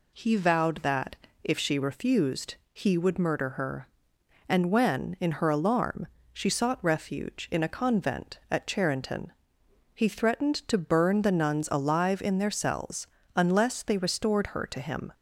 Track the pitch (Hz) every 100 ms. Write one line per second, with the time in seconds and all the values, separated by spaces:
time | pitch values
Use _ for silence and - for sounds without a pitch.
0 | _ - 226 220 175 165 165 151 143 135
1 | - - - _ - 156 - 143 139 -
2 | 247 254 139 - - - _ - 208 170
3 | 185 180 170 151 135 131 135 139 - _
4 | _ _ _ _ - 185 175 220 247 135
5 | - 175 175 151 160 147 180 240 - -
6 | 185 _ _ - 202 - 240 254 175 156
7 | - 143 - - - 170 160 - 254 220
8 | 143 - - - _ 156 - - 175 135
9 | - - - _ _ _ _ _ _ -
10 | 220 - 226 233 285 294 - 208 156 165
11 | 175 208 208 180 151 151 151 143 139 160
12 | 180 190 202 190 208 - - 71 - -
13 | - _ _ - 175 190 240 - - 202
14 | 180 - 220 208 196 - - 131 135 123
15 | 120 -